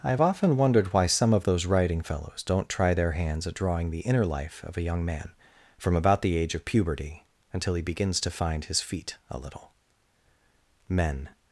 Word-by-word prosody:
I - - 0
have 130 +4 +2
often 175 -1 +4
wondered 120 -8 +4
why 95 -3 +4
some 115 +4 +5
of 100 - +2
those 90 -2 +1
writing 90 -3 +2
fellows 75 -3 -8
don't 95 +1 0
try 90 -1 +2
their 85 -1 +1
hands 80 +1 -3
at 85 - -7
drawing 85 -3 -2
the 80 +1 -7
inner 125 +1 +2
life 75 -2 -6
of - - -11
a - - -1
young 85 0 -3
man 85 -3 -6 0.4
from 90 -2 0
about 100 +4 +4
the 90 -4 +1
age 80 0 -1
of 85 -1 -6
puberty 85 - -2 0.3
until 90 0 -2
he 85 - -2
begins 90 +2 -1
to 90 - -1
find 80 -3 -4
his - - +2
feet - - -7
a - - -8
little. - - -15 1.2
Men 75 -6 -2
85 Hz, 205 wpm, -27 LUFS, 80-95 Hz, 1.2 s, some